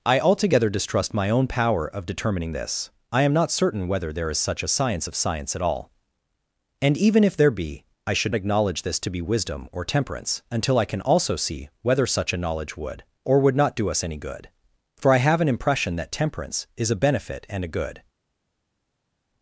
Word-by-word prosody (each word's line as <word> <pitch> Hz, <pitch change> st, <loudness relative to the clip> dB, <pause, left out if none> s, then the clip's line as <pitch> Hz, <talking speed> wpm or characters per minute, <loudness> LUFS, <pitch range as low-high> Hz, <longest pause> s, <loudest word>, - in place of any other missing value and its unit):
I 125 Hz, +3 st, +5 dB
altogether 180 Hz, -, +4 dB
distrust 95 Hz, -2 st, -1 dB
my 100 Hz, -2 st, 0 dB
own 130 Hz, +4 st, +3 dB
power 115 Hz, -3 st, 0 dB
of 100 Hz, -3 st, -10 dB
determining 90 Hz, -7 st, -3 dB
this: -, -, -4 dB, 0.2 s
I 125 Hz, +3 st, +3 dB
am 145 Hz, 0 st, +4 dB
not 165 Hz, 0 st, +2 dB
certain 105 Hz, -, 0 dB
whether 90 Hz, -4 st, -3 dB
there 80 Hz, 0 st, -4 dB
is 75 Hz, -, 0 dB
such -, -, -1 dB
a -, -, -5 dB
science -, -, +1 dB
of -, -, -10 dB
science 75 Hz, -3 st, -1 dB
at -, -, -7 dB
all; -, -, -2 dB, 0.9 s
and 140 Hz, +2 st, +3 dB
even 220 Hz, +4 st, +5 dB
if 200 Hz, -4 st, +4 dB
there 150 Hz, -1 st, +6 dB
be, 80 Hz, -, -7 dB, 0.2 s
I -, -, +1 dB
should -, -, 0 dB
acknowledge 100 Hz, -3 st, 0 dB
this -, -, -1 dB
to -, -, -3 dB
be 90 Hz, -1 st, -6 dB
wisdom 85 Hz, -, -3 dB
or 90 Hz, -, -5 dB
temperance, 135 Hz, +9 st, -2 dB
until 120 Hz, +3 st, +1 dB
I 115 Hz, -, +3 dB
can 100 Hz, -2 st, -6 dB
also -, -, +3 dB
see 70 Hz, -, -4 dB
whether 130 Hz, +1 st, +2 dB
such 95 Hz, -4 st, +1 dB
a -, -, -4 dB
knowledge 80 Hz, -3 st, -5 dB
would -, -, -9 dB, 0.2 s
or 135 Hz, +1 st, +5 dB
would 135 Hz, -1 st, +4 dB
not 145 Hz, -2 st, +3 dB
do 110 Hz, -5 st, -1 dB
us -, -, 0 dB
any 80 Hz, -3 st, -6 dB
good; 75 Hz, -, -11 dB, 0.5 s
for 135 Hz, -, +4 dB
I 130 Hz, -, +7 dB
have 155 Hz, +6 st, +3 dB
an 165 Hz, -, +3 dB
impression 120 Hz, -, 0 dB
that 85 Hz, -, -7 dB
temperance 155 Hz, 0 st, -3 dB
is 115 Hz, -2 st, 0 dB
a 115 Hz, -, -2 dB
benefit 140 Hz, -2 st, 0 dB
and 95 Hz, -3 st, -5 dB
a 80 Hz, -, -11 dB
good. -, -, -6 dB
110 Hz, 205 wpm, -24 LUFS, 90-140 Hz, 0.9 s, I